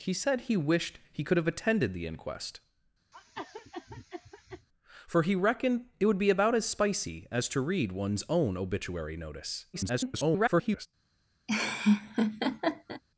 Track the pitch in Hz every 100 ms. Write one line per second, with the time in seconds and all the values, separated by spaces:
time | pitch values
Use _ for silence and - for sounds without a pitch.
0 | - 180 277 254 - 208 143 170 - -
1 | - - 147 175 165 - - 220 113 90
2 | 82 78 78 - - - _ _ _ _
3 | _ 370 _ - 320 453 440 - - 453
4 | - 359 - 415 _ 370 _ _ _ -
5 | - 170 160 190 202 240 254 247 247 _
6 | 208 190 202 190 214 240 - - 208 190
7 | - 82 92 120 120 139 135 190 107 92
8 | 98 101 - 165 127 90 95 98 - 87
9 | 78 82 78 73 - - - 180 139 123
10 | 262 - 156 175 233 170 - 202 - _
11 | _ _ _ _ - 214 - - 214 208
12 | - - 220 - 277 - 330 - - -
13 | _